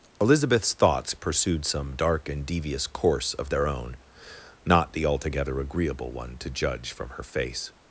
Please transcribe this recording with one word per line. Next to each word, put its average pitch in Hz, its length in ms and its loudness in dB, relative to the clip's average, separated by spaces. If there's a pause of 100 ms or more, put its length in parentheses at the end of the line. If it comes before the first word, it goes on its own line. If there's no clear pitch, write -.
(200)
Elizabeth's 123 520 6
thoughts 73 420 4
pursued 80 500 0
some 69 300 -4
dark 78 340 0
and 71 160 -4
devious 76 400 -2
course - 480 0
of 69 160 -6
their 71 180 2
own, 64 300 -4 (680)
not 85 280 4
the 78 120 -2
altogether 69 540 0
agreeable 67 520 -2
one 62 260 -10
to - 120 -10
judge 65 420 -4
from - 180 -10
her - 140 -12
face. - 480 -6 (200)